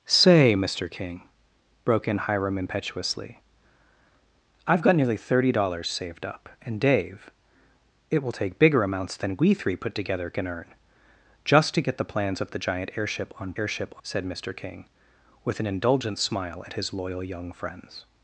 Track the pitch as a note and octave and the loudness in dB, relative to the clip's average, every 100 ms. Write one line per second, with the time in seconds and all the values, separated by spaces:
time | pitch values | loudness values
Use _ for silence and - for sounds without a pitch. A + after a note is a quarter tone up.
0 | - - F#3+ E3+ C3 G2+ F#2+ - F2+ - | 0 6 8 10 8 6 0 -4 -8 -8
1 | F2+ F2+ - _ _ _ _ _ - A2 | -10 -10 -16 _ _ _ _ _ 0 0
2 | A#2 G2+ - G#2 G2 G2 F#2+ G2+ - F#2+ | 2 -2 0 0 0 -4 -4 -6 -6 -8
3 | - - G#2 - _ _ _ _ _ _ | -6 -8 -10 -16 _ _ _ _ _ _
4 | _ _ _ _ _ _ - E3+ D#3+ E3+ | _ _ _ _ _ _ 0 4 4 4
5 | B2+ G#2+ - B2+ C3 A2+ G2 E2+ E2+ - | 2 0 2 4 4 2 0 -2 -6 -6
6 | F2 E2+ G2 - - - - A2 C3+ B2 | -8 -8 -10 -10 -18 -14 -8 0 2 2
7 | F2 G2 - _ _ _ _ _ _ _ | 0 -12 -20 _ _ _ _ _ _ _
8 | _ D#3 C3+ - G2 - D#3 C#3+ G2 F#2+ | _ -2 -2 -6 -6 4 6 6 2 -2
9 | F#2 - G2+ F#2 F3+ G3 G2+ F2+ - - | -6 -4 -4 2 4 4 0 -2 -4 -6
10 | F#2+ F#2 F2 - F#2 E2+ - _ _ _ | -4 -4 -4 -4 -4 -6 -10 _ _ _
11 | _ _ _ _ - D3 D#3 - D#3 - | _ _ _ _ 4 4 4 -2 -2 -4
12 | A2 G#2+ G2 F#2+ G2+ G2+ - F#2 F#2+ - | -4 -2 -2 -4 -6 -4 -4 -4 -6 -4
13 | G#2 - G2 - F#2+ F2+ G#2+ - G2+ - | -4 -4 -8 -8 -8 -4 -4 -4 -8 -10
14 | - G2+ F#2 F2 - F#2 F#2+ F#2 - _ | -6 -6 -6 -8 -8 -10 -10 -12 -18 _
15 | _ _ _ _ - G#2 G#2+ F#2+ A#2 C3+ | _ _ _ _ -6 -2 -2 0 2 2
16 | A#2 G2 - G2+ F2+ F2 - - F#2 G2 | 0 -4 -4 -4 -6 -10 -10 -8 -6 -6
17 | F#2 F2+ F#2 F2+ F2+ - G2 F#2 - - | -6 -6 -6 -8 -10 -8 -10 -10 -18 -20
18 | - _ | -20 _